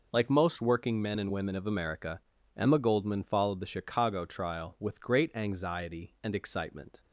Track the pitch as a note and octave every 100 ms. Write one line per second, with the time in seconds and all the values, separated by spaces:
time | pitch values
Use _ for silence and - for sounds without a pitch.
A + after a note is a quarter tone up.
0 | _ A#2 A#2 C#3+ E3 - A#2 A#2+ B2 A2+
1 | G#2 G#2 G2 G2 G2 F#2+ G2+ G2+ E2 D#2
2 | E2 D#2+ _ _ _ - C3 D3+ A#2 G#2+
3 | G2+ G2+ F#2+ G#2 G2+ F#2+ G2+ F#2+ - -
4 | A#2 F#2+ E2+ - F2 E2 D#2+ - G#2 -
5 | - B2+ E3 A2 G#2 F#2+ F2+ F2 F2 E2+
6 | - _ A2 G2+ - - E2 D2+ C#2+ -
7 | _